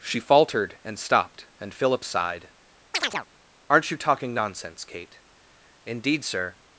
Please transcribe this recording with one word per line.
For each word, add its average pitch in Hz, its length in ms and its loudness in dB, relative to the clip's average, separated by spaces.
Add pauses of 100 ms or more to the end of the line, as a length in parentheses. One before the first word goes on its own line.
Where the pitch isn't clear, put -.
She - 160 -4
faltered 131 640 4
and 110 140 -10
stopped, - 500 0 (120)
and 101 140 -12
Philip 131 300 0
sighed, 87 460 -4 (1200)
"Aren't 151 220 4
you 160 60 -6
talking 135 360 0
nonsense,' 101 520 -6
Kate?" - 360 -16 (640)
"Indeed, 127 380 -2
sir!" 90 340 -6 (220)